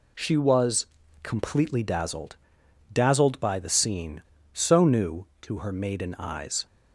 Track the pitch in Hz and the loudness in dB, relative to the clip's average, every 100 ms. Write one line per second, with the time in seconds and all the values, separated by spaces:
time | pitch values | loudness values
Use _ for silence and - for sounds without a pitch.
0 | _ - - 156 139 127 123 113 - _ | _ -12 -2 2 4 4 4 -2 -6 _
1 | _ _ - 113 - 147 156 127 104 87 | _ _ -6 -4 -2 -2 0 -2 -2 -4
2 | 82 80 76 - _ _ _ _ _ 113 | -4 -8 -12 -18 _ _ _ _ _ 2
3 | 127 135 143 131 107 95 85 - 120 92 | 4 6 4 2 -4 -4 -2 0 0 -4
4 | 82 78 _ _ _ - - 170 170 117 | -8 -12 _ _ _ -8 4 6 6 4
5 | 90 82 92 _ - 101 101 92 101 98 | 0 -6 -14 _ -10 -8 -6 -6 -6 -6
6 | 92 87 87 76 71 - - _ _ | -8 -8 -8 -10 -6 -8 -8 _ _